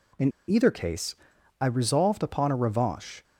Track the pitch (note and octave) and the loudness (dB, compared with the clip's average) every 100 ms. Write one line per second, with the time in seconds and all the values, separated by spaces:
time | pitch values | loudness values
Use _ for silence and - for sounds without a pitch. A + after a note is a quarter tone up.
0 | _ - C#3 - - A3 B3 - E2+ E2 | _ -2 -2 -2 0 4 4 2 -6 -4
1 | - - - _ _ _ C3 A#2+ A#2 C#3 | -8 -12 -20 _ _ _ -2 0 0 2
2 | F#3+ G#3 D3+ - C#3+ C3 A#2+ G#2+ A#2+ D2+ | 2 0 -4 0 0 2 0 2 0 -2
3 | - - _ | -12 -18 _